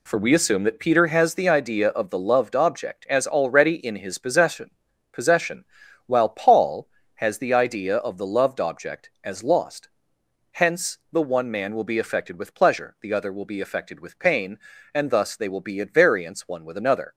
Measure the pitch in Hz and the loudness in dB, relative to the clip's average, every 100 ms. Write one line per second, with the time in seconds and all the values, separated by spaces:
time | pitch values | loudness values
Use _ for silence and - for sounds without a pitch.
0 | - 110 110 165 - 98 104 - 165 160 | -4 -2 2 2 4 0 0 -2 2 2
1 | 170 165 165 - 185 151 120 107 104 - | 4 2 0 0 2 2 0 0 0 0
2 | 101 95 95 131 110 127 165 131 - - | -4 -4 2 2 2 0 0 -2 -12 -12
3 | - 135 - 151 131 139 151 170 120 101 | -4 -2 0 -2 2 4 4 0 -8 -8
4 | 95 90 127 139 165 - - _ _ _ | -10 -10 0 2 2 0 -16 _ _ _
5 | _ - 123 170 - 62 _ _ - _ | _ -4 2 2 0 -12 _ _ -20 _
6 | - 123 110 - - 233 76 87 - _ | -2 2 2 2 6 6 4 -4 -14 _
7 | _ _ 110 104 123 123 123 113 92 110 | _ _ -4 -2 0 2 2 -2 -2 -2
8 | 123 95 98 110 131 123 85 78 80 73 | -4 -6 -2 2 0 0 -6 -6 -12 -14
9 | - _ 101 95 117 170 - - _ _ | -18 _ -12 -8 0 0 -2 -16 _ _
10 | _ _ _ _ _ - 170 175 - - | _ _ _ _ _ 0 0 0 -8 -10
11 | _ 165 143 127 127 107 98 110 107 110 | _ -2 0 -2 -2 -6 -4 -6 -2 -2
12 | 107 101 - 87 90 _ 175 123 - _ | -2 -4 -6 -14 -14 _ 4 4 -10 _
13 | 101 101 98 98 98 98 92 95 - - | -4 -4 -4 -10 -8 -8 -6 -8 -10 -18
14 | 85 _ 180 139 95 107 - - - 147 | -18 _ 0 0 -6 -12 -20 -20 -6 -4
15 | 147 117 101 - 104 95 95 98 104 156 | 0 0 0 -4 -6 -6 -6 -6 0 4
16 | 175 104 82 101 - 85 80 87 123 113 | 4 2 -4 -14 -12 -14 -10 -4 0 0
17 | - | -2